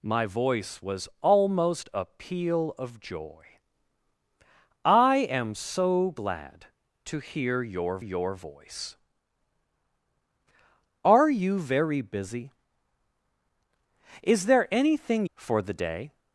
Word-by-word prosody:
My 115 +2 0
voice 115 0 -3
was 95 -1 -7
almost 195 -4 +3
a - - -4
peal 170 -3 -4
of 120 -3 -10
joy. 80 -6 -12 1.4
"I 260 +3 +7
am 130 - -1
so 185 - 0
glad 95 - -9 0.4
to 155 - -6
hear 125 -3 -3
your 95 -5 -5
your 95 -2 -5
voice." 75 -6 -12 2.1
"Are 240 +11 +8
you 195 -6 0
very 145 -1 0
busy? 120 +4 -8 1.7
Is 210 -3 +3
there 255 -5 +5
anything 240 -3 +1
for 110 -3 -2
the - - -7
day?" 85 - -6
130 Hz, 100 wpm, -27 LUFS, -, 2.1 s, Are